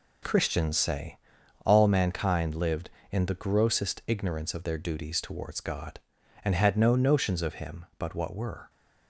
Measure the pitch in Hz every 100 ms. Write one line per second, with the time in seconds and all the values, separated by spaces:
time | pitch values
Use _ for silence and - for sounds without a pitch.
0 | _ _ - 196 - - 80 78 - 73
1 | 78 - _ _ _ _ - 107 104 98
2 | 90 - 98 87 82 78 85 80 92 -
3 | _ 101 92 90 101 104 113 - 98 -
4 | - 107 92 80 78 85 85 80 82 78
5 | 78 80 - 85 80 - - 76 78 -
6 | _ _ _ - 101 90 104 101 113 123
7 | 131 147 - 85 80 - 76 85 85 _
8 | 82 87 85 90 117 - - _ _ _